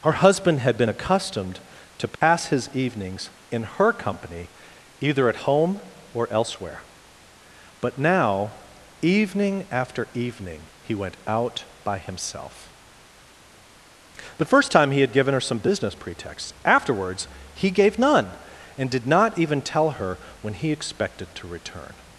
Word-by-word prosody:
Her 160 +1 +4
husband 185 -4 +5
had 120 -2 +2
been 120 -3 +3
accustomed 105 - -2 0.4
to - - -4
pass 165 +1 +3
his 140 -2 -1
evenings 105 -8 -5 0.2
in 115 -1 -3
her 105 - +3
company, 85 +1 -9 0.5
either 135 -3 +2
at 115 - -2
home 165 +9 +2 0.3
or 120 0 -3
elsewhere. 110 +1 -4 1.0
But 125 +2 -4
now, 105 - +2 0.5
evening 195 +1 +1
after 125 -1 -3
evening, 100 -11 -8
he 110 - -5
went 95 -4 -7
out 115 +3 -2 0.2
by 100 -2 -3
himself. 95 -2 -10 1.7
The 160 - 0
first 275 +1 +5
time 145 - +6
he 140 0 +3
had 135 - +3
given 135 0 +4
her 130 - +2
some 120 -2 -2
business 180 - -1
pretexts; - - -11
afterwards 95 -1 +2 0.3
he 195 - 0
gave 205 +3 +4
none, 275 +5 +4 0.5
and 130 -1 -3
did 130 -1 -2
not 180 +7 +4
even 150 -4 +1
tell 155 +3 +1
her 95 -8 -7 0.2
when 105 0 -7
he 155 +8 -3
expected 150 - -6
to - - -12
return. - - -13
130 Hz, 140 wpm, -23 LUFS, 105-170 Hz, 1.7 s, time